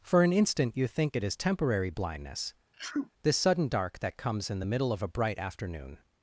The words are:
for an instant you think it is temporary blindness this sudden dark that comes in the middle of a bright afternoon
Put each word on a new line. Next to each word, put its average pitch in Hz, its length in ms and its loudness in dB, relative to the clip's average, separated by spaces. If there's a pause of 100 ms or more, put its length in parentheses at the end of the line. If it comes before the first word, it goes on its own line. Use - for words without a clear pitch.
for 175 220 6
an 175 100 6
instant 170 420 2
you 131 120 2
think 151 300 0
it 117 100 0
is 101 100 -2
temporary 123 560 0
blindness 78 640 -8 (680)
this - 120 2
sudden 175 320 2
dark 92 320 -2
that - 180 -4
comes 107 340 -4
in 95 80 -2
the 92 60 -4
middle 120 280 0
of 90 100 -2
a 98 60 -2
bright 110 300 -2
afternoon 85 640 -8 (240)